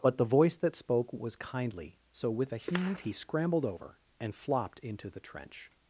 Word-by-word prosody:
But 130 -1 +5
the 120 - +5
voice 155 +8 +7
that 170 0 +1
spoke 120 0 +1
was 115 0 -5
kindly, 95 - -6
so 120 - -1
with 130 +3 -1
a - - -3
heave 180 - -2
he 110 - -5
scrambled 165 - +1
over 90 -9 -7 0.2
and 110 -3 -6
flopped 125 -7 -2
into 105 -3 -9
the - - -14
trench. - - -14
125 Hz, 195 wpm, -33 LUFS, 110-155 Hz, 0.2 s, voice